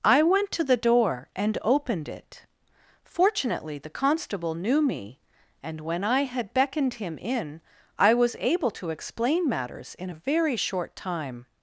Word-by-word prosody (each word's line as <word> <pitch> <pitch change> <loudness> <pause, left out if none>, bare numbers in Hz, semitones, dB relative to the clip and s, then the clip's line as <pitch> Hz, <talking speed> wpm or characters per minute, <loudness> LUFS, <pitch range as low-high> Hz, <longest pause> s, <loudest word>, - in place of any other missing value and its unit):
"I 285 +3 +7
went 390 +4 +3
to 330 - +1
the 260 -4 +4
door, 230 - +2
and 210 +3 0
opened 235 - 0
it. - - -13 0.6
Fortunately 275 - 0
the 145 +2 -12
constable 200 - -1
knew 235 - +2
me, 130 - -2 0.4
and 155 +1 -8
when 165 +4 -3
I 255 +6 +3
had 245 -6 -5
beckoned 270 -1 +2
him 180 -9 -7
in, 180 - -4 0.4
I 215 +4 +7
was 240 0 +2
able 320 -9 +1
to 180 -3 -7
explain 250 - -1
matters 130 - -4
in 185 +1 -6
a 180 - -7
very 295 - +1
short 185 -5 -2
time. 140 -9 -6
230 Hz, 160 wpm, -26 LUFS, 165-275 Hz, 0.6 s, I